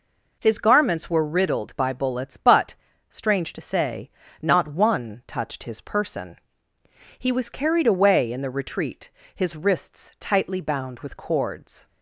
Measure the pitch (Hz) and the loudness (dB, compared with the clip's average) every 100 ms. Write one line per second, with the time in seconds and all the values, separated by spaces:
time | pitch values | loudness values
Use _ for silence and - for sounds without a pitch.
0 | _ _ _ _ 220 214 214 269 269 165 | _ _ _ _ 2 4 6 6 4 -2
1 | - 165 151 170 185 127 107 - 131 131 | 0 0 2 0 2 0 -4 -2 -2 0
2 | 135 123 131 - 254 175 - - _ _ | -2 -2 -6 2 6 6 4 -10 _ _
3 | _ - 220 202 165 - - 185 139 110 | _ -4 0 0 -2 -6 -2 0 0 -4
4 | 107 _ - - - 180 156 147 220 170 | -10 _ -20 -6 2 2 2 0 2 0
5 | 117 107 - 135 113 - - 110 - 208 | -4 -12 -8 -6 -6 -8 -8 -10 -4 -4
6 | 208 - 90 85 _ _ _ _ _ _ | -2 -6 -10 -16 _ _ _ _ _ _
7 | - - 254 254 247 - 302 339 254 185 | -20 -6 -2 0 -2 -2 0 2 2 4
8 | 202 175 117 123 135 131 135 - 143 - | 4 4 2 -2 -4 -4 -4 -4 -4 -6
9 | - _ - - 180 156 180 175 - - | -20 _ -20 -4 -4 -2 -2 0 -4 -6
10 | - _ - 196 - 185 156 143 131 123 | -8 _ 0 0 0 -4 -2 -4 -4 -8
11 | 139 - - 156 113 82 - - - _ | -12 -12 -2 0 0 -6 -10 -12 -12 _